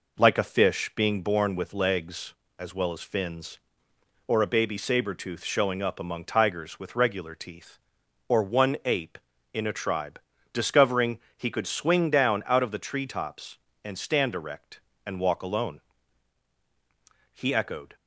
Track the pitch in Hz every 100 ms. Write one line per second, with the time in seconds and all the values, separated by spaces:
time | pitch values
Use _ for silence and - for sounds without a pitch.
0 | _ - 117 107 101 - 101 - - -
1 | 107 104 90 104 101 92 85 101 95 92
2 | 82 85 - _ _ - 87 92 90 82
3 | - 101 90 82 82 - _ _ _ _
4 | _ _ - 113 101 113 110 101 - 123
5 | 104 90 98 85 - - 101 92 98 -
6 | 87 82 85 113 107 87 78 - 92 120
7 | 123 98 80 82 - 85 - - _ _
8 | _ _ _ 117 101 120 131 139 127 104
9 | 82 - _ _ _ 110 107 101 - 82
10 | 73 - _ _ _ 120 110 147 131 123
11 | 120 113 _ _ 120 110 98 - 156 180
12 | 165 139 123 104 - 127 123 101 - 139
13 | 135 98 78 - - - _ _ 107 95
14 | - 147 131 90 76 73 _ - _ _
15 | - 92 92 87 92 104 113 76 _ _
16 | _ _ _ _ _ _ _ _ _ _
17 | _ _ _ - 131 120 107 80 71 -